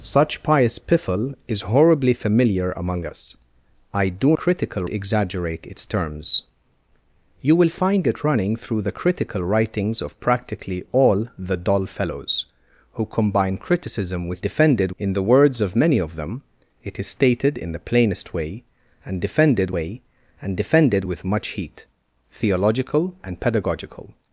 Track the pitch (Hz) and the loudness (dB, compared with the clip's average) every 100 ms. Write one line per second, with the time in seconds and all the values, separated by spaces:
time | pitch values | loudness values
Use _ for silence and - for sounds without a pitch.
0 | - 139 156 - - 151 120 - - 170 | 2 2 2 -2 2 2 2 0 0 0
1 | - 92 127 139 - 107 98 123 165 156 | 0 -2 -4 -8 -6 -4 0 4 6 6
2 | 127 123 - 110 123 92 90 - 90 90 | 2 2 2 2 2 2 -2 -4 -4 -4
3 | 80 - - - _ _ _ _ _ 101 | -6 -10 -14 -14 _ _ _ _ _ -2
4 | 98 92 135 156 - 180 - - 90 104 | -2 2 2 2 2 0 -2 -4 -4 -6
5 | 98 107 98 95 85 82 - - - 101 | 0 0 0 -2 -4 -6 -10 -10 -4 -4
6 | 80 76 - - _ _ _ _ _ _ | -4 -6 -4 -4 _ _ _ _ _ _
7 | _ _ _ _ 131 170 165 - 185 202 | _ _ _ _ 2 4 2 2 0 2
8 | 143 - 127 120 98 113 - 110 98 - | 0 0 0 0 0 -4 -2 -2 -2 -2
9 | 175 180 143 101 87 107 113 - 101 113 | -2 -2 -4 -4 0 0 0 -2 -2 -2
10 | 73 - - 123 - - - 92 - 131 | -6 -4 -2 0 -2 -10 -6 -6 -2 4
11 | 127 98 113 - 92 90 92 101 95 - | 4 4 -2 -8 -4 -2 0 0 -2 -4
12 | 90 71 - - - _ _ _ _ - | -6 -4 -6 -6 -8 _ _ _ _ -6
13 | 107 - 104 101 95 95 - 175 - - | -4 0 0 2 0 -4 -2 -2 -2 -6
14 | 90 90 87 90 98 - 156 117 95 - | -4 -4 -6 -4 -4 2 4 4 0 -2
15 | 98 98 95 131 147 120 98 110 165 120 | -2 0 4 6 6 4 0 2 2 2
16 | 80 78 76 123 _ _ _ _ 101 - | 0 -6 -8 -8 _ _ _ _ -10 -6
17 | 98 - 127 117 139 147 87 80 - 120 | -6 2 2 4 0 -2 -8 -8 -2 2
18 | 113 92 - 87 78 104 _ _ _ _ | 2 0 -6 -6 -6 -8 _ _ _ _
19 | - 92 - - 156 101 95 92 80 113 | -8 -6 -2 2 4 4 0 -2 -6 -10
20 | _ _ _ _ 98 95 - 160 147 101 | _ _ _ _ -6 -4 2 4 6 4
21 | 92 85 95 104 - - 80 - - _ | 0 -4 -2 -2 -2 -8 -8 -12 -20 _
22 | _ _ _ - 107 90 104 117 127 151 | _ _ _ -2 0 2 2 0 0 -2
23 | 180 180 95 90 123 110 95 82 - - | -2 -8 -12 -4 -2 0 -2 -4 -8 -16
24 | - _ _ | -18 _ _